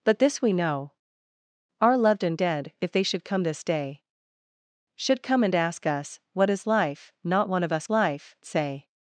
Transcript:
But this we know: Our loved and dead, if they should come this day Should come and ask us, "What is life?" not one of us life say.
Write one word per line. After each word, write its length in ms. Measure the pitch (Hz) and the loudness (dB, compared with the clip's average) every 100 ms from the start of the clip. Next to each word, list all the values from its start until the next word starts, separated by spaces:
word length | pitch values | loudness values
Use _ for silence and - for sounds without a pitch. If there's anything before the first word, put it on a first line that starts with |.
But 160 | - 214 | 0 2
this 220 | 269 - | 2 2
we 120 | 233 | 0
know: 380 | 180 170 139 143 _ _ _ _ _ _ _ _ _ | 2 0 -2 -6 _ _ _ _ _ _ _ _ _
Our 180 | 226 254 | 4 4
loved 260 | 220 208 | 4 2
and 140 | 175 165 | 0 0
dead, 360 | 175 151 143 _ | 0 -2 -6 _
if 120 | 175 | -2
they 120 | 190 | 0
should 220 | 196 185 | 0 -4
come 180 | - 196 | -4 -2
this 200 | 165 151 | -2 -4
day 400 | - 156 139 143 _ _ _ _ _ _ _ _ _ | -4 -4 -4 -10 _ _ _ _ _ _ _ _ _
Should 280 | - - 262 | -8 -2 -2
come 200 | - 262 | 0 0
and 120 | 208 | 2
ask 320 | 180 165 - 160 | 2 0 -2 -4
us, 320 | 143 143 - _ | -4 -6 -18 _
"What 180 | 185 196 | 0 0
is 160 | 196 214 | 0 0
life?" 440 | 220 156 147 - _ | 0 0 -4 -18 _
not 260 | 170 185 196 | -2 0 0
one 160 | 185 | -2
of 80 | 170 | 0
us 160 | 160 - | -2 -2
life 440 | 220 185 143 - _ | 0 0 -2 -12 _
say. 440 | - 165 143 139 _ _ | -6 -4 -4 -6 _ _